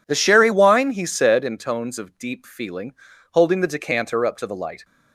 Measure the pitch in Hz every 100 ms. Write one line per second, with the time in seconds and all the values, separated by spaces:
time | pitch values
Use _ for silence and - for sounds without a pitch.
0 | - 147 - 214 226 196 196 220 277 202
1 | 175 - 123 120 131 110 - 117 120 123
2 | 92 _ 123 123 - - 107 87 113 _
3 | - _ _ 170 165 185 180 147 - 117
4 | 113 117 117 - 107 98 82 87 - _
5 | _